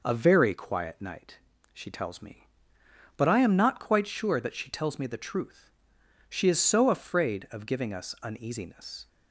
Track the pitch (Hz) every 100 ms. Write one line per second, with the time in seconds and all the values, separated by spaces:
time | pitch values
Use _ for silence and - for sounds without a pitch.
0 | 127 120 143 185 117 90 - 92 85 -
1 | 95 80 - - _ _ _ - - -
2 | 87 - 87 - _ _ _ _ _ -
3 | - - 143 220 247 190 226 - - 208
4 | 208 - 214 139 117 - - - 156 143
5 | 135 113 - 190 135 - _ _ _ _
6 | _ _ _ - 185 165 - 214 254 196
7 | - 175 147 98 - 107 107 127 117 95
8 | - - 117 107 117 113 85 - - -
9 | - _ _